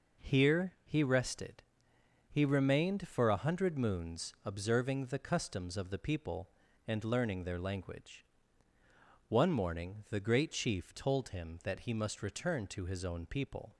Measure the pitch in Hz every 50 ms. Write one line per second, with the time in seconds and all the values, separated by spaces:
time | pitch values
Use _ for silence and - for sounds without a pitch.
0 | _ _ _ _ - - 139 135 135 143 156 170 185 185 _ _ _ - - 151
1 | 151 127 127 127 123 - - - - - - - _ _ _ _ _ _ _ _
2 | _ _ _ _ _ _ - 147 147 139 143 139 135 135 139 147 165 185 202 196
3 | 185 - - - 120 110 101 90 - 151 180 175 190 185 160 135 123 110 95 87
4 | 85 82 82 85 - - - _ _ 110 98 104 98 113 117 123 123 135 135 135
5 | 135 123 139 135 - - 170 165 - - - 98 90 87 85 104 92 90 98 92
6 | - - 151 151 _ 90 85 87 90 - _ _ _ _ _ _ _ - 110 107
7 | 104 110 120 123 123 110 95 92 87 90 87 87 90 95 101 95 87 - - -
8 | - - - - _ _ _ _ _ _ _ _ _ _ _ _ _ _ _ _
9 | - - - _ _ _ 110 113 156 190 165 117 92 85 82 85 85 90 98 107
10 | 104 - 110 104 98 113 117 131 156 160 - - - 131 104 90 - - - -
11 | - 139 135 139 120 - - 90 82 80 85 90 - 104 92 90 - 120 117 110
12 | 107 104 - - - 101 - - - 175 170 131 101 90 - - 92 87 95 90
13 | 92 90 85 82 82 - - 139 135 - - - - 107 -